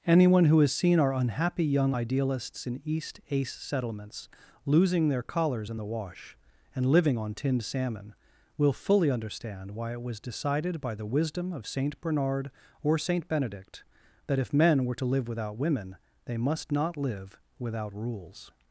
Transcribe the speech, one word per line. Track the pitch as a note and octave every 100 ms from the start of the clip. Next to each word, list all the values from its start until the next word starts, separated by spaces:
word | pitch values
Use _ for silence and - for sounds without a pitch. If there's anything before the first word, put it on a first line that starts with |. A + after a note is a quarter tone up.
| -
Anyone | E3+ F3+ F3+
who | D#3+ D#3
has | D3
seen | - F3 F3
our | C#3
unhappy | C3+ B2 G#2 E3+ -
young | D#3 C#3 C3+
idealists | B2 A#2 C3 C3+ C3 - -
in | B2+ B2+
East | D3+ D#3+ - - _
Ace | C#3 C3
settlements | - - C3+ A#2+ G#2 G#2 - - - - _
losing | - D3+ F#3 F3+ D#3
their | C3
collars | - E3+ D#3+ A#2+ G#2
in | A2
the | G#2
wash | A2+ F#2+ F2+ - - _ _ _
and | C3 B2+
living | D#3 D#3 A#2
on | G#2+
tinned | G#2 C#3 B2+
salmon, | - C3 B2+ G#2+ G2+ - _ _ _ -
will | D3
fully | C3 - G3+ D#3
understand | A#2+ A2 - A2+ F#2+ F#2+
why | G2+ A#2
it | A#2+
was | B2 A2
decided | B2 - D3 C#3+ E3+ E3
by | B2+
the | G#2+ G#2+
wisdom | C3+ D#3+ F3+ F3+
of | D#3+ -
Saint | C3+ C#3 -
Bernard | E3 D3+ C3+ C#3 C#3 _ - _
or | C#3+ D#3
Saint | - F3 -
Benedict | D#3 B2 G2 - - _ _ _ _ -
that | C3+
if | B2
men | C#3+ E3 C#3+
were | B2
to | A#2+ B2+
live | C3+ A#2+
without | A2+ G#2+ G#2+
women, | D#3 C3 F#2+ F#2 _ _ -
they | A#2
must | B2+ D#3 -
not | C#3+ E3 D#3+
live | C#3 G2 G2 - _ _
without | A#2+ A2 G#2+
rules. | G2 A#2 A2 F2 - - _ _